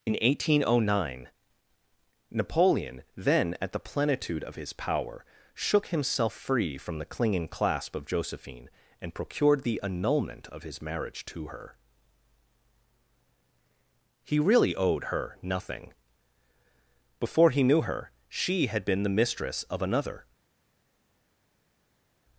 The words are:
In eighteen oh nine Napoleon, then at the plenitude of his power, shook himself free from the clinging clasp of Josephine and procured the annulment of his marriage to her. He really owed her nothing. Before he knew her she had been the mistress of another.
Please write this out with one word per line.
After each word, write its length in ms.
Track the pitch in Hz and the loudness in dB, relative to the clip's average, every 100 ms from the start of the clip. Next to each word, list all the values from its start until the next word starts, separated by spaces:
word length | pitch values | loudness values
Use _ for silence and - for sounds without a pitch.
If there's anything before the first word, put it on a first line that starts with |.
In 140 | - 107 | -2 2
eighteen 440 | 117 147 - 147 | 2 2 2 2
oh 140 | - 120 | 4 4
nine 480 | 104 101 73 64 62 _ _ _ _ _ _ _ _ _ _ | 4 2 0 -6 -14 _ _ _ _ _ _ _ _ _ _
Napoleon, 720 | 110 107 160 190 123 67 64 - | -4 0 2 4 4 -2 -10 -16
then 400 | - 104 160 90 - | -2 2 2 2 -2
at 100 | 95 | -4
the 80 | - | -6
plenitude 640 | - - 147 127 - 80 | -4 -2 0 0 -2 -4
of 120 | - | -6
his 180 | - 73 | -10 -10
power, 520 | - - 76 60 55 - _ _ | -8 -2 -2 -2 -10 -18 _ _
shook 340 | - - 208 - | -6 2 2 2
himself 460 | 160 139 - 113 | -2 -2 0 0
free 420 | - - 131 87 67 | -2 0 0 0 -4
from 200 | - 78 | -8 -6
the 80 | |
clinging 420 | 76 - 117 92 82 | -8 -2 0 0 -2
clasp 480 | - 101 76 - | -2 0 0 -6
of 120 | 78 - | -8 -2
Josephine 600 | 107 82 - - 62 60 _ _ _ | -2 -2 -8 -12 -16 -18 _ _ _
and 140 | 87 | -10
procured 480 | - 82 - 147 143 | -8 -8 2 4 4
the 180 | 123 107 | 0 -2
annulment 640 | 98 90 101 147 80 58 - | -2 -2 0 0 -2 -8 -14
of 160 | 76 | -12
his 180 | 78 69 | -12 -10
marriage 420 | 78 80 64 - | -6 -6 -6 -8
to 220 | - 82 76 | -12 -10 -10
her. 280 | - 55 - _ _ _ _ _ _ _ _ _ _ _ _ _ _ _ _ _ _ _ _ _ _ _ _ | -10 -14 -20 _ _ _ _ _ _ _ _ _ _ _ _ _ _ _ _ _ _ _ _ _ _ _ _
He 160 | - 151 | 0 2
really 360 | 151 240 113 | 6 6 4
owed 300 | 85 95 78 | 2 2 2
her 320 | - 80 62 - | -2 -4 -6 -10
nothing. 500 | 90 92 - 57 - _ _ _ _ _ _ _ _ _ _ _ _ _ | -6 -4 -4 -10 -12 _ _ _ _ _ _ _ _ _ _ _ _ _
Before 320 | 117 - 165 | 0 6 6
he 120 | 131 | 8
knew 180 | 127 156 | 6 4
her 280 | 107 57 - _ _ | 2 -6 -8 _ _
she 380 | - - 190 123 | -4 -2 0 2
had 180 | 110 | 0
been 180 | 95 95 | 0 0
the 60 | 101 | 2
mistress 560 | 98 120 - 67 - | 2 2 0 -6 -6
of 180 | - 92 | -6 -4
another. 440 | 95 120 - 101 _ _ _ _ _ _ _ _ _ _ _ _ _ _ _ _ _ _ _ _ _ | 0 0 -2 -10 _ _ _ _ _ _ _ _ _ _ _ _ _ _ _ _ _ _ _ _ _